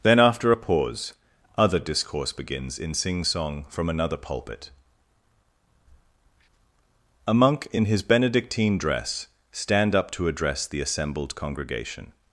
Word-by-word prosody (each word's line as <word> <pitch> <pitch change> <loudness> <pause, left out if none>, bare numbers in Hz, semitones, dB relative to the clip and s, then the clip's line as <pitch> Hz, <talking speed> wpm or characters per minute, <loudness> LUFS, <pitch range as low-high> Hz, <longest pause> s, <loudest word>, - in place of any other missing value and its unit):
Then 115 +2 +8
after 120 0 +6
a 115 - +7
pause 115 +1 -2 0.4
other - - +5
discourse - - -2
begins 65 -2 -7
in 80 -1 -7
sing 90 0 -1
song 75 -4 -1
from 85 +2 -4
another 80 0 -1
pulpit. - - -10 2.6
A 110 - +2
monk, 135 +4 +5
in 110 - +2
his 105 -3 +1
Benedictine 115 -3 +3
dress, - - -2 0.2
stand 105 0 +1
up 95 - +2
to 90 -2 -2
address 75 - -2
the - - -6
assembled 75 -3 -3
congregation. 70 -2 -8
95 Hz, 125 wpm, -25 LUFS, 75-115 Hz, 2.6 s, Then